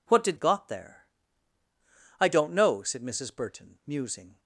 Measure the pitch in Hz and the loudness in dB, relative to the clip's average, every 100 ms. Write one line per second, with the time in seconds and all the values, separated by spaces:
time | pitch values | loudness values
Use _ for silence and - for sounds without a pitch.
0 | _ 233 202 151 156 196 _ 95 87 - | _ 2 2 0 0 0 _ -10 -10 -20
1 | _ _ _ _ _ _ _ _ _ _ | _ _ _ _ _ _ _ _ _ _
2 | - _ 185 160 151 175 208 101 - 127 | -20 _ 2 2 2 2 2 2 -6 -8
3 | 123 113 127 - 117 - - - - 147 | -8 -8 -10 -8 -10 -10 -20 -20 -8 -6
4 | 120 95 92 95 | -6 -10 -14 _